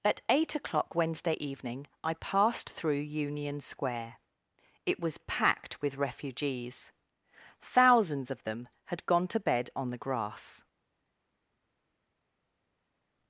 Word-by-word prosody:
At - - +2
eight 315 +2 +4
o'clock 165 - -2
Wednesday 165 0 +1
evening 135 -2 -6 0.2
I 160 0 0
passed 200 +7 +2
through 150 -2 -1
Union 145 -1 -4
Square. 120 -4 -4 0.7
It - - 0
was 165 -2 0
packed - - +1
with 140 -2 -2
refugees. 130 -2 -3 0.7
Thousands 215 - +6
of 135 - -7
them 110 +3 -6 0.2
had 175 - -6
gone 175 +1 +4
to 225 +5 0
bed 125 - +1
on 125 -2 -3
the 125 - -8
grass. 115 -6 -3
145 Hz, 115 wpm, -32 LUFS, 130-165 Hz, 0.7 s, Thousands